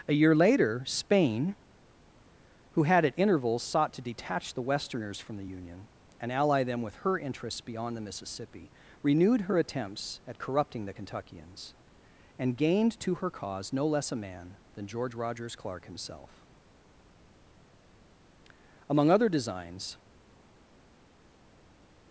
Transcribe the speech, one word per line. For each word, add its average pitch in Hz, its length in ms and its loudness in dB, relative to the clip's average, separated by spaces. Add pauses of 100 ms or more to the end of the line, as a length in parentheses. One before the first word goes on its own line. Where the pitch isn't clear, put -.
A 151 60 2
year 156 220 8
later, 156 500 6
Spain, 160 680 2 (1160)
who 165 120 2
had 170 220 6
at 131 120 2
intervals 135 440 2
sought 156 320 0
to - 80 -12
detach 123 520 -6
the 131 80 -4
Westerners 120 580 -4
from - 180 -12
the 98 80 -10
Union, 92 460 -12 (320)
and 120 100 -4
ally 139 320 4
them 120 180 -2
with 107 140 -8
her 190 220 0
interests 123 440 -8
beyond 117 340 -8
the 113 60 -8
Mississippi, 101 680 -12 (300)
renewed 180 400 6
her 180 160 2
attempts 110 680 -4
at 123 100 -14
corrupting 131 480 -2
the 98 80 -8
Kentuckians, 92 840 -12 (640)
and 127 180 -2
gained 190 420 2
to 180 160 0
her 180 160 -4
cause 98 420 -8
no 135 140 0
less 147 240 -2
a 143 60 -4
man 92 420 -12 (140)
than 101 140 -10
George 117 280 -6
Rogers 117 400 -6
Clark 92 320 -10
himself. - 580 -16 (2500)
Among 147 220 6
other 214 180 6
designs 95 680 -4 (2250)